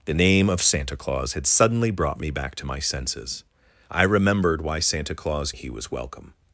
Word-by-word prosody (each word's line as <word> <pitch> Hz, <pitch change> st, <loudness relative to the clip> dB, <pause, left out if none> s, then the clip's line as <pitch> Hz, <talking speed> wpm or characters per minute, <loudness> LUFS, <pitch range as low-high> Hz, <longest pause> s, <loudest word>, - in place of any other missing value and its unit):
The 80 Hz, -, -3 dB
name 95 Hz, +3 st, +5 dB
of 90 Hz, -2 st, 0 dB
Santa 70 Hz, -3 st, +3 dB
Claus -, -, -4 dB
had -, -, -7 dB
suddenly 115 Hz, 0 st, +4 dB
brought 80 Hz, -8 st, -3 dB
me 75 Hz, -2 st, -5 dB
back 70 Hz, -1 st, -7 dB
to -, -, -9 dB
my 70 Hz, 0 st, -7 dB
senses. 65 Hz, -4 st, -4 dB, 0.5 s
I 90 Hz, +4 st, +2 dB
remembered 100 Hz, -4 st, +2 dB
why 80 Hz, 0 st, -4 dB
Santa 80 Hz, -2 st, 0 dB
Claus 75 Hz, -1 st, -4 dB
he 65 Hz, -, -13 dB
was -, -, -11 dB
welcome. -, -, -11 dB
80 Hz, 195 wpm, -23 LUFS, 70-95 Hz, 0.5 s, name